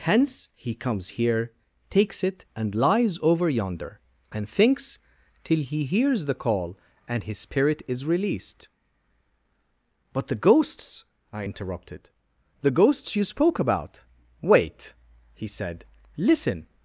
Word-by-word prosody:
Hence 260 +4 +2
he 120 -3 -6
comes 110 -5 -4
here, 115 0 -1 0.4
takes 200 0 +2
it, 190 0 -2
and 110 -2 -4
lies 195 - +3
over 165 +1 +3
yonder, 95 - -5 0.3
and 105 -1 -6
thinks, 270 - +3 0.5
till 160 -1 +1
he 150 +1 -3
hears 225 - +1
the 140 - 0
call 100 -8 -2 0.3
and 120 -3 -3
his 110 -2 -6
spirit 145 +7 0
is 125 0 -4
released." 175 +7 -2 1.4
"But - - -4
the - - -2
ghosts," 310 - +3 0.3
I 105 -2 -7
interrupted, 95 -3 -9 0.5
"the 140 - +3
ghosts 270 - +4
you 205 - +2
spoke 305 - +3
about." - - -2 0.4
"Wait," - - +3 0.4
he 110 - -9
said. 85 -4 -6 0.3
"Listen! 320 -1 +2
140 Hz, 130 wpm, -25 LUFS, -, 1.4 s, ghosts